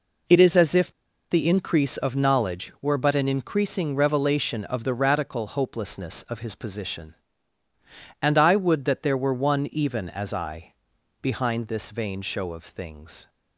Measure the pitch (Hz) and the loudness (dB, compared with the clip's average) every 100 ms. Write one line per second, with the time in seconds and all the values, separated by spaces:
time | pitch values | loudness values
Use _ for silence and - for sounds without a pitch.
0 | _ _ _ 175 180 180 165 180 180 _ | _ _ _ 6 8 6 4 2 0 _
1 | _ _ _ 170 135 185 - 160 139 - | _ _ _ 0 2 0 2 0 2 -2
2 | 131 131 139 135 101 90 - _ 143 143 | -4 0 2 2 2 -4 -10 _ -2 0
3 | 143 143 135 135 - 208 202 - 156 139 | 2 2 0 -2 -2 -2 0 -2 -2 0
4 | 147 151 143 147 - 113 101 123 113 120 | 2 2 2 0 -2 -6 -4 -4 -4 0
5 | 135 147 139 120 104 - 131 117 104 - | 2 2 -2 -6 -4 -2 -4 -4 -8 -8
6 | 85 - - 113 117 - 110 95 92 - | -10 -10 -10 -8 -8 -8 -8 -8 -8 -10
7 | 80 - _ _ _ _ _ _ _ - | -14 -20 _ _ _ _ _ _ _ -20
8 | - - 147 151 156 202 180 156 135 131 | -20 -2 2 6 6 4 2 2 0 -2
9 | 147 131 135 123 139 139 143 151 143 117 | 0 0 0 0 0 0 -2 -2 -2 -2
10 | 90 98 101 98 80 80 - _ _ _ | -6 -6 -4 -4 -6 -10 -16 _ _ _
11 | _ _ 135 117 123 117 113 110 - 110 | _ _ -6 -2 -2 -2 -4 -6 -6 -6
12 | 107 95 98 107 92 82 - - 85 76 | -4 -6 -6 -4 -4 -6 -12 -12 -12 -12
13 | - - - _ _ | -18 -18 -20 _ _